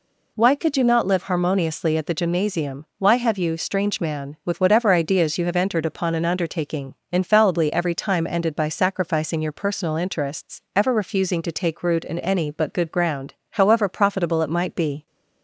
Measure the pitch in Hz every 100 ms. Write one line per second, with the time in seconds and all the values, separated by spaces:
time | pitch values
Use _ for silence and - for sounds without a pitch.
0 | _ _ _ - 233 285 320 277 240 240
1 | - 190 - 180 175 196 160 - 160 160
2 | 156 165 170 175 208 175 143 135 - _
3 | 196 240 240 196 170 165 - 196 202 -
4 | 160 147 139 151 - 170 185 214 226 175
5 | 165 190 156 - 170 175 190 170 160 -
6 | 170 165 170 180 165 - 147 147 135 -
7 | _ 180 185 214 214 165 151 170 175 170
8 | - 180 165 170 165 151 151 - 190 -
9 | 175 156 156 156 156 - 202 - 170 156
10 | 185 - 139 165 - - _ 190 214 233
11 | 190 190 185 170 160 - 175 160 175 165
12 | - 165 175 190 151 - 156 - 165 180
13 | 170 143 135 _ _ - 196 220 196 -
14 | 202 190 170 160 160 170 180 - 156 143
15 | _ _ _ _